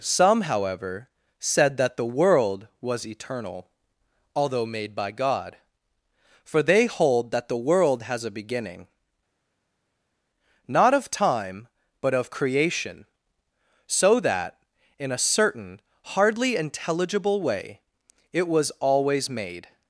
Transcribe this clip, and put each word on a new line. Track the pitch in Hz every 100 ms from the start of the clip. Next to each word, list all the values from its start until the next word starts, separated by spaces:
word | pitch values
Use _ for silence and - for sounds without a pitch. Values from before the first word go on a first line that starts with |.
Some, | - - 185 233
however, | 165 107 95 90 95 95 127 _ _ _
said | - - 143 131
that | 127
the | - 120
world | 123 185 156 104 98 107 _
was | 120 120
eternal, | 110 107 - 131 101 90 - _ _ _ _ _ _
although | 143 143 127
made | 113 110 107
by | 104 101
God. | 110 135 113 90 - _ _ _ _ _ _ _ _
For | - 156
they | 147 196 240
hold | - 156 120 117
that | 120 -
the | 120
world | 123 185 160 127
has | 117 120
a | 113 104
beginning, | 107 120 101 90 90 _ _ _ _ _ _ _ _ _ _ _ _ _ _ _ _ _ -
not | 139 226
of | 277 -
time, | - 196 120 95 95 117 _ _ _
but | 135
of | 127 120
creation, | - 139 131 165 - 104 82 - _ _ _ _ _ _ _ _
so | - 190 240
that | 156 92 87 _ _ _ _ _
in | 139
a | 123
certain | - - 214 120 95 95 _ _ -
hardly | 190 208 220 262
intelligible | 214 156 - - 170 180 202 196 202
way | 156 98 - 104 _ _ _ _ _
it | 160 180
was | 160 143 -
always | 135 135 139 143 135
made. | 117 95 87 - _